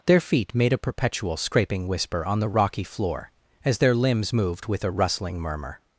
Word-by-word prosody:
Their 180 0 +8
feet 125 - -1
made 120 +1 +4
a - - +3
perpetual - - -3
scraping 95 -2 0
whisper 90 -2 -2
on 100 +2 0
the 110 0 0
rocky 100 -1 +1
floor, - - -5 0.3
as 130 -5 +2
their 125 +2 +5
limbs 120 -5 +1
moved 100 -4 -1
with 105 -1 -3
a 95 - 0
rustling 90 -2 -1
murmur. 75 -4 -7
100 Hz, 190 wpm, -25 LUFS, 90-120 Hz, 0.3 s, Their